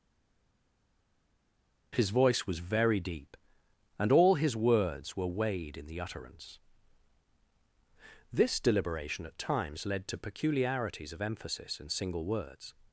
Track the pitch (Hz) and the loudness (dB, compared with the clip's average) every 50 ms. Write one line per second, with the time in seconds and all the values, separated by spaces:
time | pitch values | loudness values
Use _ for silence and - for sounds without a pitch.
0 | _ _ _ _ _ _ _ _ _ _ _ _ _ _ _ _ _ _ _ _ | _ _ _ _ _ _ _ _ _ _ _ _ _ _ _ _ _ _ _ _
1 | _ _ _ _ _ _ _ _ _ _ _ _ _ _ _ _ _ _ - - | _ _ _ _ _ _ _ _ _ _ _ _ _ _ _ _ _ _ 0 2
2 | 110 95 104 123 131 127 117 - - - 90 85 85 90 110 110 117 117 110 101 | 2 4 4 6 6 6 4 2 -2 -2 -4 -4 -2 -2 2 4 4 4 4 2
3 | 85 90 85 76 69 _ - _ _ _ _ _ _ _ _ _ _ _ _ - | 0 -4 -8 -8 -10 _ -20 _ _ _ _ _ _ _ _ _ _ _ _ -2
4 | 104 104 131 160 175 185 185 143 143 147 113 110 107 120 120 110 98 87 71 69 | 2 6 6 8 8 6 4 4 2 0 0 2 4 4 6 6 4 2 -2 -6
5 | 71 - - 98 92 90 87 101 107 110 98 90 82 76 71 78 76 78 80 85 | -10 -8 -4 -4 -2 -2 0 -2 -2 -2 -2 -4 -6 -8 -10 -12 -10 -8 -8 -8
6 | 87 - - - 64 64 - - - - - - _ - - _ _ _ - _ | -6 -6 -8 -12 -12 -14 -16 -18 -18 -18 -18 -20 _ -20 -20 _ _ _ -20 _
7 | _ _ _ _ _ _ _ _ _ _ _ _ _ _ _ _ _ _ _ _ | _ _ _ _ _ _ _ _ _ _ _ _ _ _ _ _ _ _ _ _
8 | - - - - _ _ - 131 226 254 - - - 127 110 101 87 87 82 78 | -20 -20 -20 -20 _ _ 4 4 4 4 4 2 4 4 4 4 2 0 -2 -4
9 | 73 73 - - 82 80 _ - - - 151 127 92 76 76 78 - 101 98 95 | -4 -6 -6 -6 -8 -10 _ -10 -4 -2 0 0 0 -2 -6 -6 -4 -2 -4 -4
10 | 95 - - 92 - 107 - - - 156 147 135 127 123 135 131 117 104 - - | -4 -6 -8 -8 -8 -10 -6 -2 0 0 2 2 0 0 0 -2 -2 -4 -6 -8
11 | 76 76 82 80 101 107 110 - - - - - - - - - 76 - - - | -12 -12 -6 -4 -4 -4 -4 -6 -6 -8 -8 -8 -8 -10 -10 -10 -8 -8 -6 -4
12 | 98 92 85 85 80 92 110 107 80 67 67 _ - - - _ - - | -4 -2 -2 -2 -2 0 -2 -2 -2 -6 -12 _ -18 -20 -20 _ -20 -20